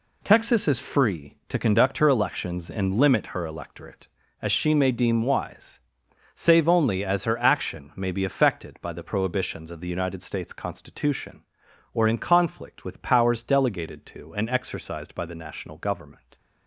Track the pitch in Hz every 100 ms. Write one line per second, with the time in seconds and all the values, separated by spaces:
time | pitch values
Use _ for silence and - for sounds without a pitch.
0 | _ _ - 226 - 233 - 127 - 143
1 | 120 82 71 _ _ 117 113 107 131 -
2 | 151 127 101 - 90 87 82 113 95 98
3 | 143 117 - 92 82 78 - - 82 -
4 | - _ _ _ 110 - 156 151 135 120
5 | 120 117 120 123 - - - - _ _
6 | _ _ _ - - 165 156 175 139 95
7 | 98 98 113 117 127 143 - 85 71 -
8 | 95 92 95 - 147 - 85 - 87 82
9 | - 104 95 95 92 - 82 82 87 87
10 | 92 90 - 95 87 - 90 - - -
11 | 147 135 - 73 _ _ _ _ _ 120
12 | 110 113 - 175 170 - 69 - 92 -
13 | - 127 120 117 - 139 131 92 80 76
14 | - - 76 104 113 127 - 92 - 78
15 | 76 - 85 82 80 - - 80 104 98
16 | 69 - _ _ _ _